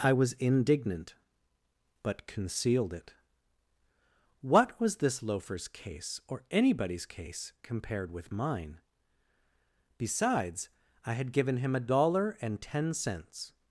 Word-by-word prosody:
I 135 -1 +7
was 130 -1 +4
indignant, 125 - +2 0.9
but - - -4
concealed 110 +3 0
it. 85 -1 -12 1.3
What 210 - +6
was 220 -3 +2
this 135 -2 +1
loafer's 100 -5 -4
case - - -8
or 130 0 -8
anybody's 185 - +3
case - - -10
compared 110 -5 -5
with 85 -1 -12
mine? 100 - -4 1.2
Besides, 90 +2 0 0.4
I 115 - -2
had 125 +1 -3
given 135 0 +2
him 130 +1 0
a 130 -2 -1
dollar 165 - +4
and 110 -3 -4
ten 150 +8 -2
cents. 95 - -5
125 Hz, 120 wpm, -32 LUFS, 100-140 Hz, 1.3 s, I